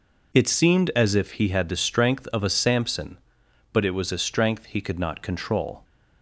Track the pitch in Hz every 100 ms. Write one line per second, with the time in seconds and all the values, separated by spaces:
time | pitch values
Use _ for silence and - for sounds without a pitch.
0 | _ _ _ 131 117 - 170 180 180 120
1 | 110 101 90 - 104 95 85 90 - -
2 | 120 131 - 110 101 - 123 123 117 -
3 | 80 90 _ _ _ _ _ 110 101 92
4 | 92 90 - - 110 110 - 104 - 87
5 | 85 69 - 85 - 104 76 - _ _
6 | _ _